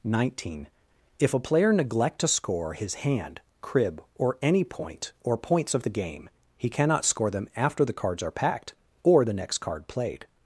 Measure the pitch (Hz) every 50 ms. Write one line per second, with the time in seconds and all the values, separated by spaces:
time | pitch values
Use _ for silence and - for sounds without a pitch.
0 | - 107 113 113 123 127 - - - 87 78 73 71 - _ _ _ _ _ _
1 | _ _ _ - 151 131 - 131 123 - 156 160 196 220 220 190 143 117 113 113
2 | 117 156 - - - 151 - - - - 95 85 82 78 78 - 107 98 - -
3 | - 139 139 110 85 71 - - _ _ _ _ - - - 139 117 92 78 78
4 | - _ _ - 131 123 127 - - 147 180 196 175 - - - 156 80 82 -
5 | - - _ _ - 123 117 113 - - 170 170 147 - - 131 - 120 101 107
6 | 92 82 76 71 - - _ _ _ _ _ _ - 120 - - 143 156 156 -
7 | - - - - 113 104 95 98 104 - _ 113 127 147 - - 147 120 104 -
8 | - 95 87 85 87 80 - - 135 147 - - - - - _ _ _ _ _
9 | - 175 180 147 120 110 104 95 92 - - - - 92 82 - - - - 127
10 | 123 101 64 - - _ _ _ _